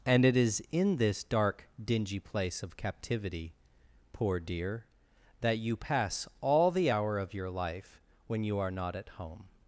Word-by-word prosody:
'And 125 0 +7
it 130 -1 +7
is 115 -5 +4
in 185 +3 +3
this 105 -5 +2
dark 105 -4 0
dingy 105 -4 -1
place 90 0 -4
of 95 - -10
captivity, 90 -8 -5 0.6
poor 90 -2 0
dear, 90 +6 -5 0.5
that 115 -1 +2
you 115 0 -2
pass - - -1
all 155 +6 +6
the 180 -2 +3
hour 105 -3 +2
of 95 0 -6
your 95 -1 -5
life 90 0 -6 0.3
when 110 -1 -2
you 105 -1 -1
are 95 -1 -1
not 90 -1 -5
at - - -9
home? 80 0 -13
105 Hz, 165 wpm, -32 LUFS, 95-115 Hz, 0.6 s, And